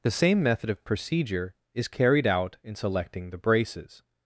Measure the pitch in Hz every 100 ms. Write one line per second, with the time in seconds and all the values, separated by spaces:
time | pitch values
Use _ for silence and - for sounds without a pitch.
0 | 120 - 170 202 135 117 110 101 - 107
1 | - 170 127 92 92 _ _ 117 - -
2 | 127 147 110 90 92 - 110 107 104 95
3 | 85 95 90 90 113 113 113 85 76 -
4 | _ _